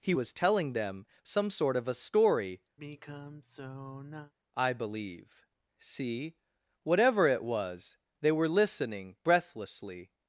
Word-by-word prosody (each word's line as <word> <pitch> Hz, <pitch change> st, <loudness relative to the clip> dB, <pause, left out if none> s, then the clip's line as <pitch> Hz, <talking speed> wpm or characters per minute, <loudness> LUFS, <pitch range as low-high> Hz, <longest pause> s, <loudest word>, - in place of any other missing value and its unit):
He 185 Hz, -, 0 dB
was 125 Hz, -10 st, 0 dB
telling 180 Hz, -7 st, +1 dB
them 100 Hz, -4 st, -5 dB, 0.2 s
some 205 Hz, 0 st, -1 dB
sort 135 Hz, -9 st, +1 dB
of 125 Hz, 0 st, -3 dB
a 125 Hz, -, -1 dB
story, 120 Hz, -, +2 dB, 1.9 s
I 130 Hz, 0 st, +1 dB
believe; 105 Hz, -6 st, -10 dB, 0.4 s
see 135 Hz, +6 st, -5 dB, 0.5 s
whatever 205 Hz, +6 st, +5 dB
it -, -, +2 dB
was, 90 Hz, -6 st, -5 dB, 0.2 s
they 155 Hz, -, +4 dB
were 160 Hz, +1 st, +2 dB
listening 110 Hz, -, 0 dB
breathlessly. 160 Hz, -, -1 dB
125 Hz, 110 wpm, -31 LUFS, -, 1.9 s, whatever